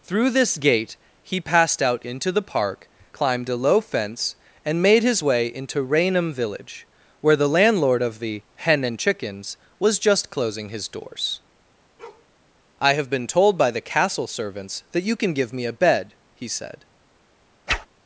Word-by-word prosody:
Through 225 +8 +1
this 255 -7 +3
gate 140 -7 +1 0.2
he 185 0 -4
passed 165 -1 +3
out 120 -1 0
into 130 +9 -3
the 210 - +1
park, 100 - -4 0.2
climbed 125 -3 -1
a 125 - -1
low 135 - +3
fence, 115 - -3 0.3
and 155 +3 -1
made 215 +4 +7
his 240 -8 +2
way 120 -5 +2
into 135 +3 -5
Raynham 165 +4 +1
village, 120 -5 -7 0.3
where 155 0 +5
the 145 0 +2
landlord 165 - +4
of 115 -2 -3
the 105 -3 -7
"Hen 155 -5 +2
and 120 -2 -3
Chickens" 105 - -3 0.2
was 210 -1 +3
just 205 -2 +3
closing 110 -2 -4
his 110 -2 -7
doors. 470 +2 -5 1.4
"I 140 0 +5
have 145 -3 -3
been 125 -4 -3
told 195 +3 +4
by 125 - +3
the - - -5
castle - - 0
servants 100 -1 -8
that 175 +1 -1
you 230 +2 -1
can 205 -4 -1
give 135 -4 -3
me 125 -1 -5
a 120 - -3
bed," 115 - +2 0.2
he - - -12
said. - - -7
145 Hz, 165 wpm, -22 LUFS, 120-185 Hz, 1.4 s, made